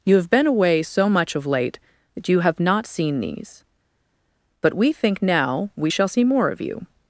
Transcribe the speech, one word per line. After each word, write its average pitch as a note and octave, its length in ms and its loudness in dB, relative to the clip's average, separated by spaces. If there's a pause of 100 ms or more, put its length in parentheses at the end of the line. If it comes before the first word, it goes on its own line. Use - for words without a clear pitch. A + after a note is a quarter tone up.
"You F#3+ 120 6
have F3+ 160 0
been C#4 160 4
away F#3 340 2
so G3 280 0
much F3+ 260 0
of C#3+ 100 -4
late C3 340 -2 (360)
that - 120 -10
you F3+ 120 2
have E3+ 200 0
not F#3+ 280 0
seen D3 320 -4
these, - 440 -10 (960)
but D#3 120 2
we A#3 180 0
think G3+ 320 -2
now E3 520 0
we D#3 160 -2
shall G3 200 0
see A#3+ 180 0
more B3 280 2
of - 100 -10
you." - 260 -8 (220)